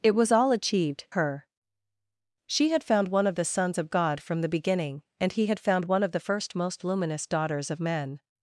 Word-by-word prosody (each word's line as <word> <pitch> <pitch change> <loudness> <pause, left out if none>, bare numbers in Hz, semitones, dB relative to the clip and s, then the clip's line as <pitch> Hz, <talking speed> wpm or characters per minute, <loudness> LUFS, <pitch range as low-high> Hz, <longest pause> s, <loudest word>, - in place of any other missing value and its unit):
It 215 -2 +6
was 235 0 +4
all 240 +4 +6
achieved, 190 - 0
her. 145 -6 -2 1.0
She 300 +2 +3
had 320 -2 +2
found 205 -4 +3
one 195 +1 +2
of 195 -3 +1
the 175 -1 -1
sons 180 +1 0
of 160 -2 -3
God 165 -5 0
from 165 -2 -4
the 165 - -1
Beginning, 165 -4 -2 0.2
and 185 0 0
he 220 -1 +1
had 215 -1 -1
found 185 -3 +1
one 190 +2 +2
of 195 - 0
the 175 - -1
first 200 +5 -3
most 180 +1 -4
luminous 175 -5 -2
daughters 155 -3 -2
of 155 - -5
men. 150 -4 -3
180 Hz, 215 wpm, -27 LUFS, 160-200 Hz, 1.0 s, It